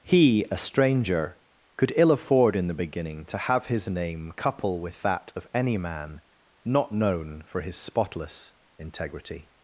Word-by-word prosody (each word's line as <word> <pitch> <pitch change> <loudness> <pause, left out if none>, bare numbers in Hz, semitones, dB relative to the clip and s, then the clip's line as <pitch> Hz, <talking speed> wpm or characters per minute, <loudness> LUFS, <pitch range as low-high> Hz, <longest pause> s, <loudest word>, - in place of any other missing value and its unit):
He, 140 - +5
a - - -2
stranger, 120 - +3 0.4
could 130 - +1
ill 165 0 +7
afford 130 -6 +4
in 90 -3 -1
the 85 - -3
beginning 80 -1 -7
to 100 - -6
have 125 +5 0
his 115 -5 0
name 85 -3 -6
couple 90 -4 -3
with 85 0 -11
that - - -2
of - - -10
any 125 -3 0
man 75 -4 -9 0.4
not 135 0 +1
known 85 -8 -2
for - - -6
his - - -5
spotless - - +1 0.2
integrity. 80 +1 -9
95 Hz, 155 wpm, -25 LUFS, 80-125 Hz, 0.4 s, ill